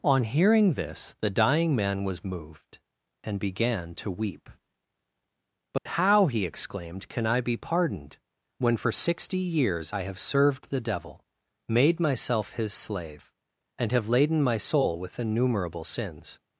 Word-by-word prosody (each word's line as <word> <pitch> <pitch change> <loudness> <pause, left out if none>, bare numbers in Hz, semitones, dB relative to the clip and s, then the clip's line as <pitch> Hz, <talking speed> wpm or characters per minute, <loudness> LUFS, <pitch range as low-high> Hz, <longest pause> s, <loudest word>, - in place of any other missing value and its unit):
On 135 -3 +4
hearing 190 - +5
this - - -6
the 105 - +1
dying 145 +10 +3
man 100 -3 0
was 95 -2 -4
moved, 80 -5 -10 0.4
and 105 -2 -4
began 95 -3 -1
to 100 - -5
weep. 100 -1 -5 1.3
But - - -2
how, 200 +2 +6
he 115 - 0
exclaimed, 85 +2 -6
can 115 -3 -2
I 120 +3 +2
be 120 -1 -1
pardoned, 165 - -2 0.4
when 120 -2 +2
for 115 - 0
sixty 175 - 0
years 135 - 0
I 100 - -2
have 95 +1 -6
served 140 +1 +2
the 135 -3 -2
devil, 110 -3 -6 0.4
made 140 +9 +4
myself 125 - 0
his 110 -3 -1
slave, 85 -8 -5 0.5
and 120 0 -1
have 115 -3 +1
laden 145 +5 +4
my 120 -4 +2
soul 105 - +1
with 90 0 -9
innumerable 110 -8 -1
sins?" - - -6
115 Hz, 150 wpm, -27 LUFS, 95-140 Hz, 1.3 s, how